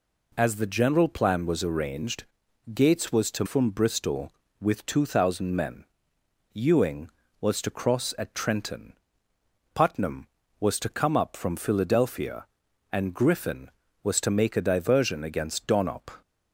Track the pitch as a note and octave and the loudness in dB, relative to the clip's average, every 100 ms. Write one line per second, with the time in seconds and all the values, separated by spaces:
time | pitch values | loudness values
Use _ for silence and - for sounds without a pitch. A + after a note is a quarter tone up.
0 | _ _ _ - A#2 G#2+ G#2 G2+ B2 D#3 | _ _ _ 0 0 0 -4 2 2 4
1 | E3 - G2+ F2+ E2+ E2+ F2+ D#2+ D2 C#2 | 2 2 2 2 0 -2 0 -2 -2 -4
2 | F#2+ - - _ _ _ - G#2+ C#3+ E3 | -6 -8 -12 _ _ _ -12 2 4 4
3 | - A2+ G#2+ - G2 C#3 A#2+ G2 A2+ - | 2 2 2 -2 -2 2 0 2 0 2
4 | F2 C#2 C#2+ _ _ _ G2+ G#2 - D3 | -2 -4 -6 _ _ _ -2 -2 -2 -2
5 | D3 A2+ F#2 F2 F#2 F2+ C#2+ A#1+ - _ | 2 2 2 0 -2 -2 -4 -8 -20 _
6 | _ _ _ _ _ G#2+ B2+ E3 F2 C#2+ | _ _ _ _ _ -4 2 4 2 -2
7 | E2 _ _ _ G#2 G2+ - - B2 B2+ | -14 _ _ _ -2 -2 -6 -2 0 0
8 | - - G#2+ - - G#2+ - A1+ - _ | -2 -8 -8 -4 -2 -2 -4 -12 -14 _
9 | _ _ _ _ _ _ _ - D#3+ - | _ _ _ _ _ _ _ 0 0 2
10 | F2+ C2+ - _ _ _ G#2 - A#2 - | -4 -4 -14 _ _ _ -2 0 -6 -2
11 | D3+ D3 - - - F2 - G2+ F2+ A2+ | 2 2 0 -4 -6 -4 0 0 2 2
12 | B2+ - C2 A#1+ - _ _ _ _ G2+ | 2 -4 -8 -8 -16 _ _ _ _ -4
13 | F#2+ F2 B2+ F3 - C2 C2 _ _ _ | -4 0 2 2 -4 -8 -12 _ _ _
14 | G2+ - - G2+ A2+ - F#2 F#2 E2+ C3 | -4 -2 0 2 2 0 0 0 2 2
15 | A#2+ D#2 D#2 D#2+ D#2 - - G#2 F2+ B2 | 2 -4 -6 -6 -4 -6 0 2 2 -4
16 | - - _ _ _ | -14 -20 _ _ _